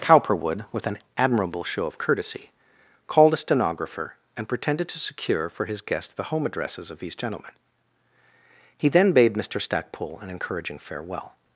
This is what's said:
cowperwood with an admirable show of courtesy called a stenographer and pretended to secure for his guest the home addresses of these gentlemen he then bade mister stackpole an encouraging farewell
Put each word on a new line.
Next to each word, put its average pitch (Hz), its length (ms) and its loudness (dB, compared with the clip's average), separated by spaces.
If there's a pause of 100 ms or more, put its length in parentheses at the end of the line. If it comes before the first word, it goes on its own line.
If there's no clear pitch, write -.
cowperwood 98 680 4
with 113 160 -4
an 104 100 -4 (180)
admirable 98 480 2
show 92 220 -4
of 78 140 -8
courtesy - 520 -2 (560)
called 156 260 6
a 156 40 -2
stenographer 82 800 -2 (200)
and 110 140 -8
pretended 151 400 -2
to - 100 -8
secure - 500 -4
for - 160 -6
his 104 160 -6
guest - 360 -6
the - 140 -6
home 156 140 -2
addresses - 460 -6
of 76 80 -14
these 87 160 -8
gentlemen - 360 -8 (1300)
he 147 120 2
then 185 220 6
bade 120 260 6
mister 104 220 -4
stackpole 82 640 -4
an 98 80 -10
encouraging 87 500 -8
farewell 85 560 -10 (200)